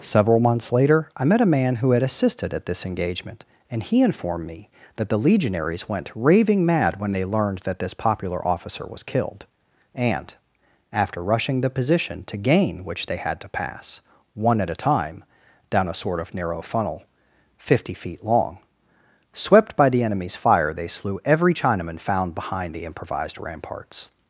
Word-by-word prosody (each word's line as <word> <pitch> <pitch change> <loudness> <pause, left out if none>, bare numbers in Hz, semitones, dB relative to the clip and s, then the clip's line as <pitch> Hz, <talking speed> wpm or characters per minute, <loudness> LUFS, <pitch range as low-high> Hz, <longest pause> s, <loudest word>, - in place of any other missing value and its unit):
Several 115 +1 +5
months 120 -1 +2
later 155 +6 +4
I 130 - -2
met 215 - +5
a 175 -10 +5
man 130 -2 +2
who 130 +2 +1
had 120 -1 +4
assisted 215 - 0
at - - -7
this 90 +2 -1
engagement, 90 0 -6 0.2
and 115 -2 -5
he 240 +4 +3
informed 85 - -1
me 80 0 -15 0.3
that 110 -3 -4
the 110 - +1
Legionaries 90 - +1
went 100 -4 -5
raving 190 - +5
mad 160 - +2
when 105 -1 -2
they 95 -1 -2
learned 100 -1 -1
that 95 -1 -6
this 90 0 -4
popular 100 -6 -2
officer 90 -1 -3
was - - -9
killed, - - -4 0.5
and, 120 -2 -2 0.6
after 85 - -1
rushing 115 +6 +1
the 130 0 0
position 135 - 0
to 105 - -7
gain 130 - +2
which - - -5
they - - -4
had - - -5
to - - -14
pass, - - -7 0.3
one 115 0 +2
at 90 - -3
a 85 - -4
time, - - -1 0.5
down 95 - +2
a 85 - -6
sort 90 -4 -2
of 85 - -8
narrow 85 -3 -5
funnel, - - -4 0.6
fifty - - 0
feet - - -11
long, - - +1 0.7
swept 215 +3 +6
by 145 -2 +6
the 125 -1 +2
enemy's 95 -5 -2
fire - - +3
they 85 - -7
slew 100 +2 -3
every 170 +4 +5
Chinaman 95 - -1
found 95 -4 -2
behind 90 -4 -6
the - - -9
improvised - - -7
ramparts. - - -9
110 Hz, 175 wpm, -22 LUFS, 90-135 Hz, 0.7 s, swept